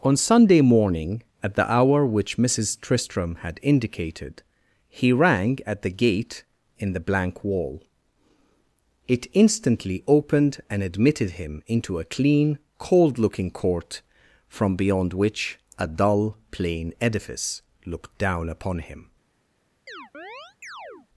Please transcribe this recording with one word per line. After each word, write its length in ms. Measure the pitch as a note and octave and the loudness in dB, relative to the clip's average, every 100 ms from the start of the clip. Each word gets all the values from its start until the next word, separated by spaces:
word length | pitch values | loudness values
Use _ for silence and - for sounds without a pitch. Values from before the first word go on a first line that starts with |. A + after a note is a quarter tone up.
On 140 | C3+ C#3 | 2 2
Sunday 440 | - A#3 A3 E3 | 4 6 8 8
morning, 600 | C3 A#2 G#2 E2 D#2 A2 _ _ | 8 6 4 0 -4 -8 _ _
at 100 | - | -4
the 180 | G2+ - | -2 0
hour 320 | A#2 C3 C#3+ C#3 | 2 4 4 2
which 320 | G#2+ G2 - | 0 -2 0
Missus 360 | A#2+ - G#2+ | 0 0 -4
Tristram 640 | - - B2 - - F2 E2 | -6 -2 -2 -2 -6 -4 -6
had 200 | F2 - | -10 -4
indicated, 800 | C#3 C#3+ A2+ - E2 - C#2 - _ _ _ _ _ | 2 2 2 -6 -8 -8 -16 -16 _ _ _ _ _
he 240 | - B2 | -2 2
rang 460 | B2 F3 A2 G#2 C3+ - | 4 4 2 0 -4 -6
at 160 | G#2 | -6
the 80 | F#2+ | -6
gate 520 | F#2 A#2 F#2+ A2+ - _ _ _ _ | 0 0 0 -4 -14 _ _ _ _
in 160 | G2+ | -6
the 120 | F2+ E2 | -4 -2
blank 380 | G2 F2+ - | -2 -2 -4
wall. 400 | G2+ F#2+ C#2+ D2+ _ _ _ _ _ _ _ _ _ _ _ _ - | -4 -4 -4 -10 _ _ _ _ _ _ _ _ _ _ _ _ -2
It 180 | B2 - | -2 0
instantly 680 | F#3+ G#3+ - C3+ A2+ G2 F#2 - | 4 4 4 0 0 -2 -6 2
opened 540 | D3 D3 D3 D3 - _ | 2 4 2 2 -2 _
and 120 | G2+ | -6
admitted 500 | F#2+ F#2 B2+ D3+ G2+ | -4 2 2 2 -6
him 300 | E2+ D#2 D2+ - | -6 -12 -12 -4
into 320 | A2+ - F2 | -4 -4 -8
a 80 | D#2+ | -6
clean, 520 | - C#3 D3 D3+ D3 _ _ | -2 2 2 2 -2 _ _
cold 400 | - F#3 E3 B2 | 0 4 4 2
looking 320 | G#2 - F#2 | -2 -2 -6
court, 500 | - F#2+ F2 - - _ _ _ _ _ | -2 -2 -2 -6 -18 _ _ _ _ _
from 260 | - G2+ | -2 -2
beyond 380 | F#2 G2 F#2+ F#2 | 0 0 0 0
which 480 | F#2 G#2 - - - _ - | 0 -2 -2 -10 -10 _ -10
a 80 | E2+ | -8
dull, 520 | D#2+ G2+ G#2 G#2+ - _ | 0 2 2 -2 -6 _
plain 440 | - F2 E2 E2 - | -6 -4 -4 -8 -4
edifice 580 | A#2 G2+ - - - - _ _ | -4 -4 -8 -10 -10 -12 _ _
looked 320 | - E2 - _ | -12 -12 -14 _
down 320 | G2 F2 D#2+ | -4 -4 -6
upon 300 | D#2 G2 F2 | -8 -8 -8
him. 320 | D2+ C2+ B1+ _ _ _ _ _ _ _ - C6+ G#5+ D4 F4+ A#4+ E5+ G#5 - - E5 G4 _ | -10 -18 -20 _ _ _ _ _ _ _ -20 -20 -20 -18 -18 -18 -20 _ -20 -20 -20 -20 _